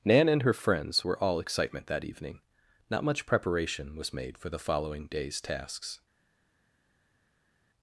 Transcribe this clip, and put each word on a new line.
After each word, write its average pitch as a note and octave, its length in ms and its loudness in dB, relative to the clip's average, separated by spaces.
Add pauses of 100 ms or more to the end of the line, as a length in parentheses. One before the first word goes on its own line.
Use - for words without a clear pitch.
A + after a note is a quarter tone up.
Nan B2+ 240 8
and D3+ 160 4
her B2 100 6
friends D#2 520 0
were - 180 0
all F2+ 180 2
excitement - 480 -4
that D2 160 -2
evening. - 360 -10 (500)
Not A2 140 -2
much D3 220 -2
preparation E2 720 0
was D2+ 180 -8
made C2 240 -8
for - 120 -10
the D#2 80 -6
following D2+ 480 -2
day's C#2+ 340 -6
tasks. - 600 -8 (1800)